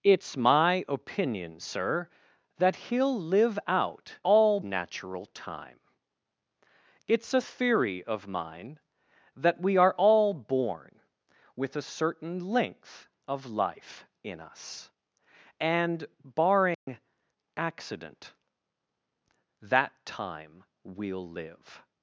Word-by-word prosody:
'It's 195 -3 +4
my 155 +9 +5
opinion, 110 - -4
sir, 170 - -3 0.5
that 185 +2 +1
he'll 255 -1 +1
live 205 +6 +3
out 185 +1 -2
all 210 +2 +6
natural 95 0 -6
time. - - -13 1.3
It's 230 +2 +1
a 260 - +5
theory 225 - 0
of 110 -3 -5
mine 95 - -9 0.6
that 170 +6 +2
we 190 +2 +2
are 185 +1 +7
all 210 +1 +6
born 120 - -4 0.6
with 135 +2 -5
a 150 - -3
certain 165 +3 -4
length 205 +8 -3 0.2
of 135 0 -6
life 110 -4 -5 0.2
in - - -10
us, - - -14 0.7
and, 170 -1 0 0.2
barring 165 -2 +1 0.6
accident, - - -8 1.3
that - - +1
time 80 +4 -11 0.2
we'll 95 -1 -8
live. 85 0 -14
160 Hz, 100 wpm, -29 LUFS, -, 1.3 s, are